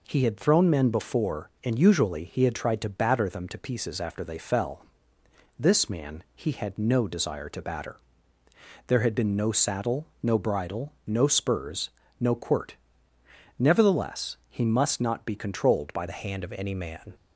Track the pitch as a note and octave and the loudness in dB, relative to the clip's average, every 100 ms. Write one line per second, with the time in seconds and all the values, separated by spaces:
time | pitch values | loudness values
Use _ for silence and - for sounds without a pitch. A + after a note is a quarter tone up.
0 | - C#3+ A#2+ G#2 - D#3 F3+ C#3+ C3 G#2+ | -2 0 0 2 4 6 6 6 4 2
1 | - B2 G2+ D2+ - _ B2+ A#2 F#3+ E3+ | 0 0 0 -2 -8 _ -4 4 6 6
2 | G2+ D#2+ E2+ - B2+ A2+ A#2+ A2 G#2+ G2 | 2 0 -6 2 2 2 -2 0 -4 -2
3 | A2+ B2+ G2 F#2 F2 - - A#2+ F2 D#2 | 2 2 0 -2 -8 -8 -8 -6 -6 -6
4 | E2+ - E2 D#2+ - A#2+ D#2 - - _ | -8 -6 -8 -8 0 0 0 -8 -18 _
5 | _ _ _ _ _ - C#3 G#3 - F2+ | _ _ _ _ _ 0 2 2 0 -4
6 | D2 D#2 - _ D#3+ C3 G#2 G2 G#2+ B2+ | -8 -12 -16 _ -6 -4 -6 -2 2 2
7 | G#2 E2+ D#2 D2+ D2 F#2 E2+ D#2+ D2+ - | 0 -4 -6 -6 -10 -10 -8 -8 -10 -14
8 | _ _ _ _ _ _ - - - B2 | _ _ _ _ _ _ -20 -20 0 2
9 | A#2 G#2+ G#2+ G2+ A2 G#2+ - G2 A#2 C3 | 2 0 0 0 0 0 -2 -2 -4 -4
10 | D#3 _ A#2+ A2 A2 G2+ F2+ G#2 C#3+ _ | -6 _ 0 0 0 -4 -4 -8 -10 _
11 | - A2 C#3+ - - G2 C#2 F2+ - _ | -4 2 2 2 0 -2 -4 -8 -10 _
12 | _ _ B2 A#2+ - C3+ - - _ _ | _ _ 0 0 0 -2 -2 -20 _ _
13 | _ _ _ - - - C3 F#3+ G#3+ F3 | _ _ _ -20 -20 0 4 6 4 2
14 | E2 - - - _ - A#2 A#2 D3 - | -2 -8 -12 -14 _ -2 0 2 2 0
15 | A#2+ A#2 - G#2 G2+ G2 C3 F#2+ D2 - | -2 -2 -6 -6 -6 0 2 2 -2 -6
16 | F2+ - G2+ G2 F#2 G#2 G2 F#2+ E2+ E2 | -6 -8 -8 -6 -8 -6 -6 -6 -8 -10
17 | - G2 _ | -16 -20 _